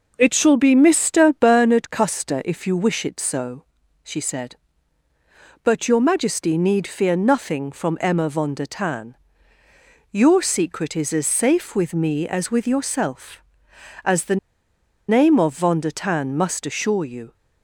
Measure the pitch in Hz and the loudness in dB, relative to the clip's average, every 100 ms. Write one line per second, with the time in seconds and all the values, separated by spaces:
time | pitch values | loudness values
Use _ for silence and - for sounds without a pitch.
0 | _ - 254 - 311 277 269 262 320 302 | _ 0 2 4 4 4 6 6 6 4
1 | - 330 311 - 233 233 233 233 - - | 0 4 4 4 4 4 4 2 0 -2
2 | 214 - - 135 - 165 190 180 214 - | -2 -2 -6 -6 -4 -6 -4 0 0 -2
3 | - - - 139 123 127 _ _ _ _ | -8 -6 -6 -6 -6 -10 _ _ _ _
4 | - 156 - 135 123 - _ _ _ _ | -12 -8 -6 -8 -10 -14 _ _ _ _
5 | _ _ _ _ - _ - 220 - 233 | _ _ _ _ -20 _ 0 0 2 2
6 | 269 359 220 - 170 160 180 202 180 - | 2 0 -2 -4 -2 0 2 0 -4 -2
7 | 190 175 214 277 - 147 139 - 170 160 | 0 2 2 0 -2 -8 -8 -6 -6 -2
8 | 180 175 160 151 151 143 139 - 185 123 | -2 0 -2 -2 -4 -6 -10 -6 -6 -6
9 | 113 - _ _ _ _ _ _ _ _ | -12 -20 _ _ _ _ _ _ _ _
10 | _ 196 269 370 - - 165 - 156 165 | _ 2 4 4 0 -2 -4 -4 -6 -4
11 | 151 160 143 - 240 349 - 208 175 165 | -2 -2 -2 -2 2 0 -2 -4 -2 -2
12 | 160 147 170 185 175 233 240 262 - - | -2 -2 -4 -6 -2 -4 -2 -4 -4 -4
13 | 175 127 - - _ _ _ - - - | -4 -6 -20 -20 _ _ _ -20 -20 -6
14 | - 180 - 190 _ _ _ _ _ _ | -2 -2 0 -4 _ _ _ _ _ _
15 | - 226 311 285 156 - 175 165 156 - | 0 4 4 4 2 0 0 0 -4 -6
16 | 202 165 135 143 180 - 143 - 214 202 | -4 -4 -2 -2 -4 -4 -8 -6 -4 -4
17 | 143 120 117 _ _ _ | -4 -10 -16 _ _ _